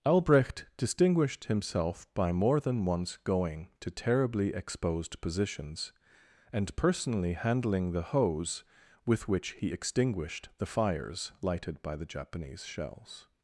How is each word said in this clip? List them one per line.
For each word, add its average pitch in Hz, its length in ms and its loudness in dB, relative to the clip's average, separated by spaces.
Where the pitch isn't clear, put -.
Albrecht 151 600 6
distinguished 170 680 2
himself 90 680 -2
by 87 160 2
more 107 280 4
than 123 260 0
once 87 320 0
going 87 520 0
to 90 100 -6
terribly 120 600 2
exposed - 720 -4
positions, 82 720 -4
and 101 240 -2
personally 110 580 0
handling 104 580 0
the 85 100 0
hose 85 640 0
with 117 220 2
which 92 240 0
he 90 220 -4
extinguished 101 760 -2
the 98 80 -2
fires 87 760 -2
lighted 87 400 -4
by 76 160 -6
the 80 80 -8
Japanese 71 580 -10
shells. - 640 -12